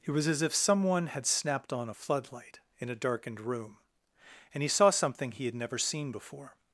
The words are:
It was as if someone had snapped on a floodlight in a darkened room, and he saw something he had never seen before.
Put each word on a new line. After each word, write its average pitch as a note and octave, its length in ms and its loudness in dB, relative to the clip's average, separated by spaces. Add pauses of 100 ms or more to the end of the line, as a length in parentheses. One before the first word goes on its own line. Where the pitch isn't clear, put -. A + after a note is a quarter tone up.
It - 80 -4
was D3 160 2
as D3+ 140 2
if D#3+ 140 0
someone F#3 520 4
had C3+ 200 -4
snapped - 440 0
on A#2+ 160 -4
a A2 60 -10
floodlight - 680 -4 (180)
in B2 120 -6
a B2 60 -4
darkened A2+ 460 -2
room, A2 380 -6 (760)
and C#3+ 100 -2
he D3 60 0
saw G3+ 200 8
something C#3 440 0
he C3 120 -6
had A#2 100 -2
never A#2+ 220 -4
seen D3 340 -2
before. C#3 440 -12 (180)